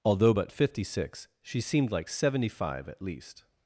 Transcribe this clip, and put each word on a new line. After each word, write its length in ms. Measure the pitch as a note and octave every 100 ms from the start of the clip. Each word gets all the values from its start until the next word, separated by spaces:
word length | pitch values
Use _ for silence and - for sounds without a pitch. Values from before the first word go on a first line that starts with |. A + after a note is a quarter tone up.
Although 300 | G#2+ G2 A2+
but 220 | G2+ -
fifty 320 | - C#3+ -
six, 420 | F#2+ - D#2+ - - _
she 180 | - B2
seemed 300 | - D3+ B2+
like 180 | F#2 -
seventy 420 | - C#3+ C3+ A2+
five 380 | - E2+ C2+ C#2
at 120 | -
least. 460 | F#2+ C2+ - - _ _